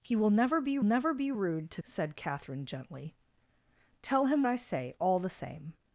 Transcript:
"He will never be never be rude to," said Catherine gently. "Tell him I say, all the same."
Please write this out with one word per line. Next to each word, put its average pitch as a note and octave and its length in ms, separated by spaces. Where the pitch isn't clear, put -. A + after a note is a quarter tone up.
"He - 140
will G#3+ 140
never B3 300
be C#4 220
never B3 300
be C#4 200
rude E3 400
to," E3 100
said D3+ 340
Catherine C#3 500
gently. C3+ 480
"Tell C#4 240
him C#4 200
I B3 100
say, C3 420
all F#3 200
the F#3 100
same." - 460